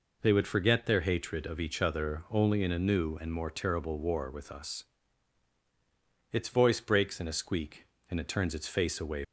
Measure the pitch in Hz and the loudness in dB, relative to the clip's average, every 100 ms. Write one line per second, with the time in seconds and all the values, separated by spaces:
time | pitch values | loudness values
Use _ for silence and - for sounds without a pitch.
0 | _ _ 113 101 92 104 95 117 - 104 | _ _ 4 4 2 2 4 4 4 2
1 | 85 87 - 80 82 80 82 - 87 78 | 2 0 -2 -6 -6 -6 -4 0 0 0
2 | 76 78 - 110 107 104 92 87 95 98 | -4 -4 -2 2 4 2 0 0 2 2
3 | 80 78 80 82 80 - 98 85 78 76 | 0 -4 -6 -4 -4 -4 -2 -2 -4 -4
4 | 82 82 67 71 - 69 - - - _ | -2 -2 -4 -10 -12 -14 -12 -12 -14 _
5 | _ _ _ _ _ _ _ _ _ _ | _ _ _ _ _ _ _ _ _ _
6 | _ _ _ 110 - 123 123 110 - 104 | _ _ _ -4 0 4 4 4 4 4
7 | 95 - 82 80 - 90 76 - _ _ | 4 -4 -6 -6 -2 -4 -4 -12 _ _
8 | _ 85 76 - 90 78 - - 85 - | _ -4 -2 -2 -2 -2 -4 -2 0 -2
9 | 76 73 71 | -4 -6 -6